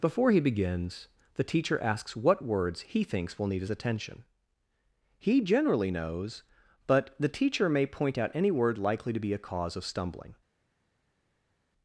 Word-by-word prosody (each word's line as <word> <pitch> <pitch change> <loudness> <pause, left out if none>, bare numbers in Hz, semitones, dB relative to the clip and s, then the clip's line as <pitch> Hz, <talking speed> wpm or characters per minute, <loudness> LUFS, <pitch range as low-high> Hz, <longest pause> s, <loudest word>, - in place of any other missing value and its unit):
Before 240 +10 +4
he 190 - +7
begins, 90 - -1 0.3
the - - +1
teacher 160 -1 0
asks 110 0 -3
what 145 - +4
words 95 -8 -1
he 225 -2 -1
thinks 95 - -5
will 105 - -2
need 95 -1 -2
his 95 - -5
attention. 110 +1 -4 1.0
He 250 +7 +4
generally 210 - +3
knows, 85 +5 -6 0.4
but 135 0 +4
the 150 0 +2
teacher 275 -8 +1
may 140 -2 +3
point 140 -1 -2
out 110 -3 0
any 185 +7 +3
word 120 - +2
likely 105 +4 -1
to 115 - -2
be 105 -1 -2
a - - -1
cause 90 -2 -6
of 95 -1 -7
stumbling. 90 -4 -7
115 Hz, 160 wpm, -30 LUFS, 95-155 Hz, 1.0 s, he